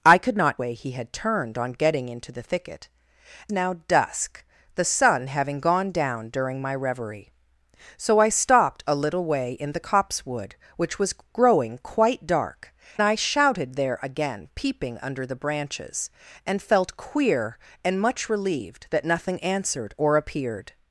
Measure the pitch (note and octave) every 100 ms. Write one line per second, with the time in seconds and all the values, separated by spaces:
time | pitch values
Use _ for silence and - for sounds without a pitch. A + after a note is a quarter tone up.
0 | D#3+ F3+ - G#3 D3+ - B2 A#2 C3+ B2+
1 | A#2 - A3 G#3+ A#2 A2+ B2 A#2+ D#3 D3+
2 | B2 A#2+ - B2 - F3 - - - _
3 | _ _ - - - G3+ F3+ F3 - D#3+
4 | - - - - _ _ _ - E3+ -
5 | B3+ C#3+ C3+ C#3+ C#3 C#3+ D#3 F3+ G3 E3+
6 | C#3 A#2 A2+ C3 C3 C3 C3+ C3+ C3 B2
7 | A2 G#2 G2+ _ _ _ _ _ - -
8 | - G#3+ A3 - - B3 D3+ - - C#3+
9 | D3+ F3+ E3+ C#3+ B2 C3 D3 E3 - G3+
10 | F#3+ - - A#2+ G2 - - - E3+ -
11 | G3 - _ - B3 F3+ A#2 A#2+ - -
12 | A3 C4 D#3 E3 F#2+ - - _ - -
13 | G#3 G#3+ - D4 C#4+ F#3+ B2+ C3 C3+ A#2+
14 | C#3 C3 D3 G#2 D#2 - C4+ C4 C3 A#2
15 | C#3+ C3 C3 B2+ D3 D3 C#3+ - - -
16 | - _ - - - G3 - G3+ F#3 -
17 | - D4 C4 C#3 A2 - - - F3+ F#3+
18 | A3 A#3+ - G#3 G3 D3+ F#2 - - D#3
19 | D#3 E3 - F#3 F#3 G3 F#3+ C#3 G#2+ -
20 | D3 D3+ - D#3 B2+ G#2 - _ _